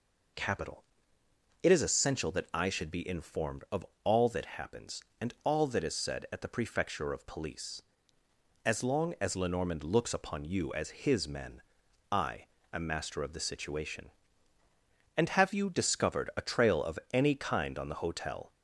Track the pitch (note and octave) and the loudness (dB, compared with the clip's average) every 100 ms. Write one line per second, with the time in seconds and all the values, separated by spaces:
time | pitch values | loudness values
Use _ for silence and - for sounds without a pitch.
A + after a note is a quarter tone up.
0 | _ _ _ - - G2 - - _ _ | _ _ _ -6 -2 -2 -4 -10 _ _
1 | _ _ _ _ _ _ E3 F3 G#2+ - | _ _ _ _ _ _ 6 6 6 2
2 | C#3 C3+ - F2+ - E2 F#2 - E2 F2 | 2 2 0 -2 -2 0 0 0 -4 -4
3 | F#2 F2+ - - D2+ C2+ - G2 - _ | -4 -6 -4 -4 -4 -4 -4 -6 -6 _
4 | G2 A2+ A#2+ D#2 - - C#2 A#1 G#1 - | 2 4 4 2 -6 -8 -10 -10 -12 -12
5 | - _ A#2+ - C#3 D#3 D3+ A2+ D#2 - | -14 _ -6 -2 0 2 2 2 0 -2
6 | - B1+ - - - - A2+ - E2 - | -4 -4 -6 -8 -6 -4 -2 0 -2 -2
7 | D2 C2+ - - D#2 - - - _ _ | -4 -4 -8 -8 -8 -8 -10 -12 _ _
8 | _ _ _ _ _ _ A2+ A2 B2 C#3+ | _ _ _ _ _ _ 0 2 2 2
9 | E3 - G2+ F#2+ F2+ F2+ F2+ E2 D2 A2+ | 0 0 -2 0 0 2 0 -2 4 4
10 | - - - D#2 D2+ F#2+ D2 - D#2 - | 4 -6 -4 -6 -2 -2 -2 -4 -6 -2
11 | D3+ A#2 D2+ C#2+ B1+ A#1+ _ _ _ _ | 2 2 2 -6 -10 -14 _ _ _ _
12 | _ G2+ C#2 A1 - _ _ - E2 D#2 | _ 0 0 -6 -16 _ _ -4 -2 -2
13 | - - C#2 D2+ - - - D2 D2+ - | -4 -4 -6 -4 -6 -6 -6 -4 -4 -10
14 | - _ _ _ _ _ _ _ _ _ | -14 _ _ _ _ _ _ _ _ _
15 | _ - E3 - F#3+ G3+ G3+ E3+ - - | _ 0 2 4 4 4 0 0 0 2
16 | G2 C#2+ C2+ - - - A#2 D#2+ E2 D#2+ | 2 2 -4 -6 -2 4 6 6 0 -6
17 | - B2+ D3 C#3 - G#2 C#2+ C2+ C#2+ D2+ | 0 2 4 2 0 0 0 -4 -6 -2
18 | E2+ - D2 G1+ - _ | -4 -2 -6 -6 -12 _